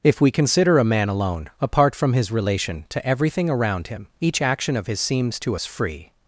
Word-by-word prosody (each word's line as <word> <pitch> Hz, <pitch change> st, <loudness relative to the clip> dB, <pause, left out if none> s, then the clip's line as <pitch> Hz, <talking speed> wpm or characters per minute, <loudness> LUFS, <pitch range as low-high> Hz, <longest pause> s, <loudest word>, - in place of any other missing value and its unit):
If 150 Hz, 0 st, +4 dB
we 140 Hz, -2 st, +6 dB
consider 170 Hz, +3 st, +4 dB
a -, -, +4 dB
man 110 Hz, -3 st, +1 dB
alone, 90 Hz, -7 st, -4 dB
apart 145 Hz, -1 st, +3 dB
from 140 Hz, -4 st, 0 dB
his 120 Hz, -5 st, 0 dB
relation 100 Hz, -7 st, -2 dB
to -, -, -6 dB
everything 155 Hz, +6 st, 0 dB
around 110 Hz, -9 st, -1 dB
him, 105 Hz, -4 st, -12 dB
each 165 Hz, -1 st, 0 dB
action 135 Hz, +2 st, 0 dB
of 110 Hz, -6 st, -4 dB
his 105 Hz, -3 st, -4 dB
seems 125 Hz, -4 st, -1 dB
to -, -, -2 dB
us -, -, -4 dB
free. 75 Hz, -3 st, -7 dB
120 Hz, 210 wpm, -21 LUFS, 100-145 Hz, -, we